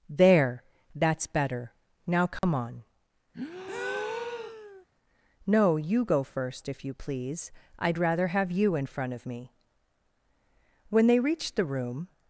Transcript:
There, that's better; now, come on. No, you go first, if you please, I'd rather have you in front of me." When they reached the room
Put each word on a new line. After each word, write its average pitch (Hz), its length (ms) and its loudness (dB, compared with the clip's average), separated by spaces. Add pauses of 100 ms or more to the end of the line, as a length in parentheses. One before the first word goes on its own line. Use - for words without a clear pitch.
There, 147 540 6 (320)
that's 160 320 0
better; 123 460 -4 (340)
now, 175 200 2
come 175 280 -2
on. 120 280 -6 (2500)
No, 196 300 4
you 180 280 -2
go 143 200 2
first, 131 460 -6
if - 140 -10
you 135 100 -8
please, 135 580 -8 (260)
I'd 170 200 -2
rather 170 300 2
have 185 240 -2
you 190 240 2
in 139 100 0
front 127 280 -6
of 120 140 -10
me." 123 260 -10 (1400)
When 226 180 6
they 240 100 6
reached 294 380 -2
the 202 80 0
room 135 440 -4 (220)